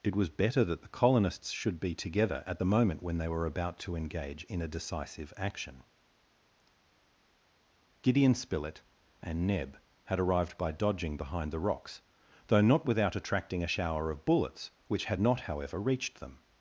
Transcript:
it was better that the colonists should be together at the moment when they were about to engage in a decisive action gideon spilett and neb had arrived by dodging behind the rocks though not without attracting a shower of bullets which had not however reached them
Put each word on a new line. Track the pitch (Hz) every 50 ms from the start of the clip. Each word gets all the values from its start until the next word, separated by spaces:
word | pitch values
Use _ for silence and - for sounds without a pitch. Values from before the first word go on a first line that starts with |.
| -
it | 104 95
was | 101 98 80
better | - - 95 113 - 135 113
that | 85 82 -
the | -
colonists | - - - 123 123 135 117 101 90 - - - -
should | - - - 107 90 82
be | - 90 82
together | - - 85 82 101 110 98 78 65 -
at | - 90 -
the | 95
moment | 92 104 113 120 101 78 73
when | 90 87 85
they | 82 80
were | 82 82 82 82
about | 80 76 90 87 87 85 -
to | - - 87
engage | 82 80 76 - 82 71 71 73 76 -
in | - 98 87
a | 85
decisive | 78 78 82 - - 87 78 71 - - - 76 71 -
action | - 98 101 - - - - 67 65 - _ _ _ _ _ _ _ _ _ _ _ _ _ _ _ _ _ _ _ _ _ _ _ _ _ _ _ _ _ _ _ _ _ _ _ _ _ _ _ _ _ _ _
gideon | - 131 123 139 139 131 120
spilett | - - - 95 76 73 78 - - _ _ _ _ _ _ _ _
and | - 85 80 82 87
neb | 98 101 85 69 69 69 - _ _ _ _ _
had | - 95 90
arrived | 92 90 92 90 87 82 -
by | - 90 80
dodging | 80 80 104 104 101 87 87 78 76
behind | 73 76 69 78 87 78 78
the | 78 80
rocks | 85 104 - - - - - - _ _ _ _ _ _ - - _
though | - 117 104
not | 104 113 139 156 -
without | - 113 110 104 92 -
attracting | 101 - - - 98 - - 95 87
a | 85 82
shower | - - 90 82 80 78 78 80
of | 78 73 -
bullets | - 165 160 87 - - - - - _ _ _
which | _ 104 98 -
had | - 104 87
not | 101 120 127 127
however | - - 78 73 71 69 - 90
reached | 104 131 135 127 - - _ -
them | - 67 67 - _ _ _ _